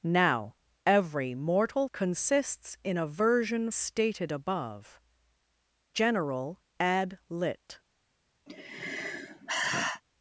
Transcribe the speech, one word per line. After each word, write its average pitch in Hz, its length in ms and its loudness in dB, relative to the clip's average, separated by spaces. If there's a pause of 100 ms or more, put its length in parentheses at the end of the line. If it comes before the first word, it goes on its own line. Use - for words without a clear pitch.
Now 165 520 2 (300)
every 151 500 2
mortal 190 560 0
consists - 920 -2
in 185 120 0
aversion 220 760 0
stated 214 560 -2
above 139 720 -4 (920)
(General 160 680 0 (180)
ad 185 400 2 (120)
lit. 170 520 -4 (2500)